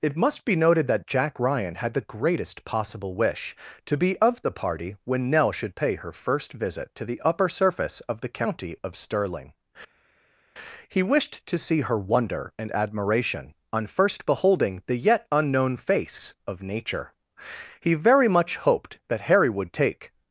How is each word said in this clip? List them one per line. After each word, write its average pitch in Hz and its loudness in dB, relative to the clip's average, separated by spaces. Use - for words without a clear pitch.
It 147 -2
must 254 0
be 214 2
noted 160 4
that - 0
Jack 139 -2
Ryan 120 0
had 117 -4
the 123 -4
greatest 123 -4
possible 104 -4
wish - -2
to - 0
be 185 0
of 240 2
the 139 -2
party 87 -4
when 127 -2
Nell 143 4
should 98 -6
pay 135 0
her 87 -8
first - -4
visit 98 -4
to 113 -8
the 120 -6
upper 170 2
surface 175 0
of 113 -4
the 127 -6
county - -4
of 92 -6
Stirling. 90 -4
He 185 2
wished 254 0
to 175 -2
see 160 0
her 113 0
wonder 95 0
and 110 -8
admiration 104 -2
on 110 -2
first - 0
beholding 131 2
the 123 -2
yet 190 2
unknown 135 2
face - -4
of 95 -8
Nature. 95 -6
He 165 4
very 226 6
much 175 2
hoped - 2
that 110 -2
Harry 170 6
would 95 -4
take - -2